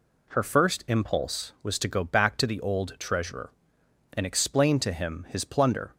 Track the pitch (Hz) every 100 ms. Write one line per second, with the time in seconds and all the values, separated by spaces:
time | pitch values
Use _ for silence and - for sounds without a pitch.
0 | _ _ _ 123 104 143 180 - - 113
1 | 101 80 67 - - _ 104 - 101 98
2 | 85 110 104 - 117 110 101 98 95 -
3 | - 90 87 64 - _ _ _ _ _
4 | _ - 95 - - 135 147 143 113 82
5 | 87 82 90 98 - - 135 110 104